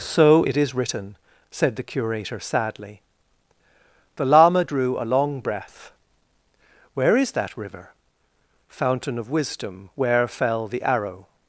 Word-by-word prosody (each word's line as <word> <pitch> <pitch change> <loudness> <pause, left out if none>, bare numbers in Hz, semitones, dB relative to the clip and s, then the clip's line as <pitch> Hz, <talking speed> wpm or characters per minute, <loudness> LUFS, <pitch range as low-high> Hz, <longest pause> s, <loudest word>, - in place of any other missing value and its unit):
"So 160 0 +6
it - - -1
is 145 -3 +1
written," 105 -5 -5 0.4
said - - 0
the - - -7
Curator 110 -3 -5
sadly. 105 -2 -5 1.1
The 140 - -3
lama 165 +5 +7
drew 130 -6 -2
a - - -4
long 135 +3 0
breath. - - -8 1.0
"Where 135 - +3
is 270 -2 +1
that - - -4
River? 105 -4 -12 0.8
Fountain 130 0 -3
of 115 0 -8
Wisdom, 100 -11 -5
where 120 -3 +2
fell 115 -1 -2
the 125 +4 -7
arrow?" 100 -7 -2
125 Hz, 130 wpm, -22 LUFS, 110-145 Hz, 1.1 s, lama